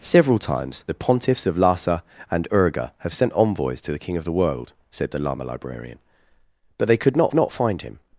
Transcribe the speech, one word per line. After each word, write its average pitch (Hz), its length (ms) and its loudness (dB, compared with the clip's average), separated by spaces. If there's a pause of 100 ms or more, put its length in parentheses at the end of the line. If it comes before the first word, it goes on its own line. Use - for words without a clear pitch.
"Several 139 360 4
times 65 480 -4
the 80 80 -6
Pontiffs 127 500 0
of 87 140 0
Lhasa 90 420 2 (300)
and 85 200 -2
Urga 85 400 2 (100)
have 85 120 -4
sent - 200 0
envoys 80 480 0
to - 100 -6
the 73 80 -4
King 87 180 -6
of 78 80 -6
the 85 60 -2
World," 80 420 -2 (160)
said - 220 -6
the 76 80 -6
Lama 69 240 -4
librarian, 62 560 -12 (800)
"but 104 80 2
they 113 100 4
could 127 180 2
not 160 200 2
not 156 200 2
find 110 280 -2
him. 57 180 -14 (180)